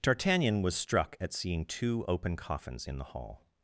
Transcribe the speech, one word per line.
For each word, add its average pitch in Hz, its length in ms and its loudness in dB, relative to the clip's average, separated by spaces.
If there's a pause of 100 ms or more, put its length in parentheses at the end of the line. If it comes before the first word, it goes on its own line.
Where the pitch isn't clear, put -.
D'Artagnan 131 600 4
was 90 120 2
struck - 460 0
at 87 100 -4
seeing 85 320 -2
two 117 440 -2
open 87 280 0
coffins 67 520 -6
in 69 120 -6
the 67 60 -6
hall. 58 380 -12 (220)